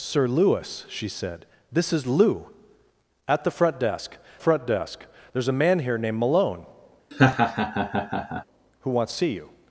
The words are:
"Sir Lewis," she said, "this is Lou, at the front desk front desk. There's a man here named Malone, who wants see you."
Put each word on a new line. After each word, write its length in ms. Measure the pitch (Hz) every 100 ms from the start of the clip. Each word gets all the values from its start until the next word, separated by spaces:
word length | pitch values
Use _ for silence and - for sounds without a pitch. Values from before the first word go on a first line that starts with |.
"Sir 260 | - 147 127
Lewis," 580 | 131 190 104 - - -
she 180 | - 104
said, 380 | - 95 85 - _ _
"this 220 | 139 170
is 140 | 160 127
Lou, 400 | 143 214 95 - - _ _ _ _ _ _ -
at 160 | 147
the 80 | 180
front 280 | - 170 135
desk 380 | 120 87 - - - -
front 300 | - 156 120
desk. 400 | 104 80 - - - -
There's 140 | 131 123
a 60 |
man 260 | 131 160 185
here 180 | 127 113
named 220 | 113 110
Malone, 480 | 120 165 165 87 82 - - _ _ - 131 - 117 - 107 101 - 101 - 101 - - - _ _ _
who 100 | 135
wants 200 | 120 110
see 200 | - 175
you." 180 | 95 76 _ _